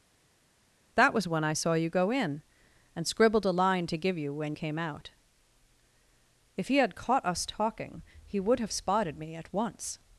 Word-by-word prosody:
That 275 - +7
was 215 -5 0
when 160 -2 -1
I 155 0 +1
saw 165 +2 +1
you 165 0 +1
go 185 +4 +1
in, 155 - -1 0.5
and 165 -2 -5
scribbled 225 +3 +4
a 190 - +4
line 185 -1 +2
to 170 - -3
give 190 +2 -1
you 145 -2 -5
when 150 0 -5
came 155 0 -6
out. 165 -3 -6 1.5
If 190 - -5
he 270 +3 +3
had 255 -4 +4
caught 255 +2 +1
us 180 -1 -1
talking 220 - -5 0.2
he 200 - -5
would 240 +6 +2
have 215 -4 -4
spotted 190 -7 0
me 155 +1 -11
at 165 0 -14
once." 210 +5 -4
180 Hz, 185 wpm, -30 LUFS, 160-220 Hz, 1.5 s, That